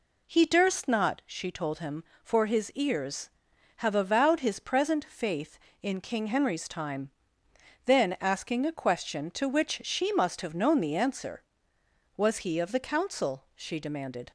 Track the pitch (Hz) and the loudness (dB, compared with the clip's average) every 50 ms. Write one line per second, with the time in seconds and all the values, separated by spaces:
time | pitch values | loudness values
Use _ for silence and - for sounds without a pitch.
0 | _ _ _ _ _ _ - 339 330 320 - 339 370 381 359 - - - 240 214 | _ _ _ _ _ _ 4 4 4 6 6 6 6 6 2 0 -2 0 2 2
1 | 190 156 - - _ - - - - 180 - - 180 151 156 - 170 147 147 160 | 2 0 0 -4 _ -14 -12 -8 -8 -8 -6 -4 -4 -4 -2 -4 -6 -6 -8 -8
2 | - _ _ _ _ - - 226 214 202 240 220 202 - - - 285 285 220 151 | -10 _ _ _ _ 0 2 2 2 4 2 0 0 -2 -6 -2 -2 0 0 -2
3 | 131 135 - - - - _ _ _ _ _ _ _ _ _ - - 220 196 208 | -2 -6 -8 -10 -12 -14 _ _ _ _ _ _ _ _ _ -2 -2 0 2 2
4 | 190 185 214 226 269 311 339 320 269 226 196 - _ - - 262 294 294 320 302 | 2 4 4 4 6 4 4 4 0 -2 -2 -4 _ 0 2 2 2 2 0 -2
5 | - - - - - 214 175 143 156 - - _ - - _ _ - 202 190 185 | -2 -8 -8 -4 -2 -2 -2 -2 -4 -8 -14 _ -20 -20 _ _ -4 -4 -4 -4
6 | - - 240 220 220 208 214 277 285 240 165 160 - - - 170 156 147 139 135 | -4 -6 -4 -4 -2 0 0 2 2 2 0 -4 -6 -8 -8 -6 -6 -4 -4 -6
7 | 139 139 _ _ _ _ _ _ _ _ _ _ - - - _ _ - 262 269 | -8 -10 _ _ _ _ _ _ _ _ _ _ -20 -20 -20 _ _ 4 6 6
8 | 214 180 180 - - 190 196 - - - 240 240 269 320 320 - - 208 175 - | 6 2 0 -2 0 0 0 0 -2 -4 -2 0 0 -2 -4 0 2 2 2 2
9 | - - - 151 143 170 _ - 277 269 247 302 311 - - - - - - - | -2 -8 -6 -6 -6 -6 _ -4 -4 0 2 0 0 0 -4 -8 -6 -8 -4 -2
10 | 359 403 427 330 190 175 - - - 160 156 170 208 285 330 277 175 147 147 175 | -2 0 2 2 2 0 -2 -6 -10 -8 -4 0 2 4 4 2 2 0 0 0
11 | 233 269 - - - 110 82 - _ _ _ _ _ _ _ _ _ _ _ _ | 0 -2 -2 -6 -10 -10 -12 -12 _ _ _ _ _ _ _ _ _ _ _ _
12 | _ _ _ - 202 220 - - - 190 156 165 170 180 214 254 - - 294 302 | _ _ _ 0 0 0 0 -2 -4 -2 -2 -2 -2 -2 -2 -4 -2 0 -2 -2
13 | 240 - - - 190 143 131 135 _ _ _ - - - 170 156 147 151 147 143 | -2 -2 -4 -4 -2 -2 -4 -6 _ _ _ -16 -10 -8 -8 -6 -6 -6 -6 -4
14 | 135 131 127 120 123 - | -6 -6 -8 -10 -10 -10